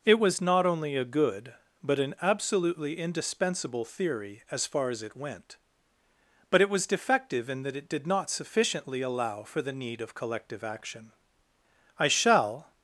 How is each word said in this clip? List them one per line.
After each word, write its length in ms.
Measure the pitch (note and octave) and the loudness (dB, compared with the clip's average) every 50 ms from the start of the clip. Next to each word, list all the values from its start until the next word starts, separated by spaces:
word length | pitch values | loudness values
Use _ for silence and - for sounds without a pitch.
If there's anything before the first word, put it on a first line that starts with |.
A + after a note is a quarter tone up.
| _ | _
It 140 | A3 G#3+ A3+ | 6 6 8
was 240 | A3 F#3+ F3+ - | 6 2 2 2
not 240 | F#3 F3+ F#3 F#3 F3+ | 2 4 4 4 4
only 300 | F3+ E3+ D#3+ D#3 D3 C#3 | 2 0 0 -2 -2 -2
a 80 | C3+ B2+ | -2 -2
good 500 | B2 A#2+ D3+ D3+ B2 F#2+ G2+ A#2+ B2 - _ _ _ _ _ | 0 2 2 2 2 2 -4 -12 -16 -20 _ _ _ _ _
but 180 | - C#3 C#3+ C#3 | 0 0 2 2
an 140 | C3+ C#3 D3 - | 2 -2 -2 -2
absolutely 760 | F3 F#3 G#3+ G3+ - - A3 F#3+ F3 E3+ F3 D#3+ D3+ C#3+ D#3+ E3+ | 2 2 2 2 0 0 0 2 2 0 -2 -2 -4 -6 -4 -4
indispensable 880 | E3 E3+ E3+ E3 - - - _ F#3 F3+ F3+ - - C#3 A#2+ A#2+ A2+ | -4 -4 -4 -4 -6 -6 -4 _ -2 -2 -2 -4 -6 -6 -4 -4 -6
theory 560 | - - - F#3+ E3+ C3+ A2 G2+ G2+ G2+ A2+ _ - | -6 -4 -4 -2 -2 -2 -4 -6 -10 -14 -18 _ -10
as 160 | - C3 - | -6 -6 -6
far 240 | - - D3 C3+ B2+ | -2 -2 -2 -2 -2
as 120 | A#2+ G#2+ | -4 -6
it 140 | A2 G#2+ - | -8 -12 -10
went; 420 | B2+ C#3 D3 A#2 F2 _ _ - _ _ _ _ _ _ _ _ _ _ _ _ _ _ _ _ _ _ _ | -10 -10 -10 -10 -12 _ _ -20 _ _ _ _ _ _ _ _ _ _ _ _ _ _ _ _ _ _ _
but 120 | - F3+ | 6 6
it 80 | G3 G3+ | 6 6
was 160 | G3+ F#3+ F#3 | 2 -2 0
defective 640 | - G3+ F3 - - C4 C4 C4 _ - B2 A2+ C3 | 0 -2 -2 2 2 2 2 2 _ -4 -4 -2 -4
in 140 | C3+ C3 C3+ | -8 -6 -6
that 120 | C#3 C3 | -6 -6
it 120 | C#3+ D3 _ | -8 -6 _
did 180 | D#3+ D3 C3+ | -6 -4 -2
not 240 | E3 F#3+ G3 D#3+ - | 0 -2 -2 -2 -4
sufficiently 720 | - - D#3 - - A3+ A3+ - - D#3 - C#3 C3 B2+ | -6 -8 -8 -2 0 2 2 2 -2 -4 -6 -6 -4 -4
allow 420 | C3 C3 B2 B2 A#2+ A2+ G#2 G#2 G#2 | -2 -2 0 0 -2 -2 -4 -8 -12
for 160 | - - D#3+ | -6 -6 -4
the 120 | C3 C#3 C3+ | -4 -4 -6
need 260 | C3+ C3 A#2 A#2 A#2 | -6 -6 -8 -6 -6
of 140 | A2+ G#2+ - | -8 -10 -8
collective 500 | - C3 A#2 A#2 A2 - - A#2+ G2 A2+ | -8 -6 -4 -4 -6 -6 -10 -12 -8 -8
action. 480 | A2 G#2+ G#2+ - - - A2+ A2+ A2 _ _ _ _ _ _ _ _ _ _ _ _ _ _ _ _ _ - | -8 -8 -8 -10 -14 -14 -14 -18 -20 _ _ _ _ _ _ _ _ _ _ _ _ _ _ _ _ _ 0
I 100 | D#3 C#3+ | 0 2
shall 640 | - - - A#3 A3+ F3+ A2+ G#2 A2+ C#3+ - _ _ _ | 2 4 6 6 6 6 4 0 -6 -10 -14 _ _ _